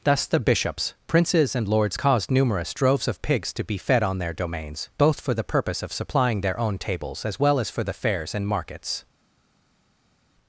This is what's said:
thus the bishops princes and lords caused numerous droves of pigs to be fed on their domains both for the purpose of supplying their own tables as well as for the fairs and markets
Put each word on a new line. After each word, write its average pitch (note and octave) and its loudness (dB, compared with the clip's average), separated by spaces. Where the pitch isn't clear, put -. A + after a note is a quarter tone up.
thus C#3+ 2
the D#3 0
bishops - 0
princes E3 2
and A#2 0
lords G#2+ 2
caused C3 0
numerous B2 2
droves C3+ 2
of - -6
pigs B2 -2
to - -4
be G#2 -2
fed A#2+ 2
on F#2+ 0
their E2+ -2
domains D#2+ -6
both C#3+ 4
for - -2
the G#2+ -2
purpose - -2
of F#2 -8
supplying B2 0
their F#2 -2
own G#2+ -2
tables D2+ -6
as G#2+ -4
well C#3+ 2
as A2+ -2
for - -4
the G2 -4
fairs F#2 -2
and G2+ -2
markets - -6